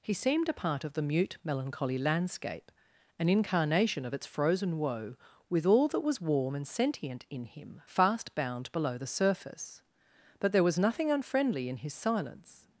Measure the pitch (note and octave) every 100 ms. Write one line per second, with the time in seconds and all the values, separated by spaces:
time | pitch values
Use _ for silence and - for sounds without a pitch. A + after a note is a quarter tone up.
0 | - G3+ B3+ D#4 E4 - E3+ C#3 D3+ D#3
1 | D3 D#3 G3 - E3 C3+ C3+ - C3 C3
2 | C#3+ E3 F3+ - A2 E2 - _ _ _
3 | _ - E3+ G3+ G#3 F3+ D3+ D#3+ A3 -
4 | B2+ C3+ - - D3 F3+ F#3+ D#3+ D3+ A#2
5 | A2 B2+ - _ _ E3+ E3 A3+ D4 D#4
6 | D4+ C4+ E3 C#3+ C3 C#3+ C#3 - C4 -
7 | C#3+ B2 - C3+ A#2 D3 - A#2 - -
8 | F#3 A3+ - - C3 B2 B2+ E3+ D3 B2
9 | E3 - G3 F#3+ - - - - _ _
10 | _ _ _ _ G3+ G3+ F3 F3 G3+ A3+
11 | D#4 C#4+ - C4+ C#4 D3 B2+ B2+ D3 -
12 | A3 A3+ C3+ - - - _ _